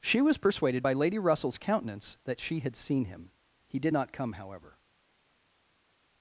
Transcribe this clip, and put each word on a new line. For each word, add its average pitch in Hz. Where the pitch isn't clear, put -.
She -
was 285
persuaded 127
by 135
Lady 143
Russell's 156
countenance 110
that 127
she 160
had 135
seen 135
him. 87
He 135
did 156
not 139
come 123
however. 95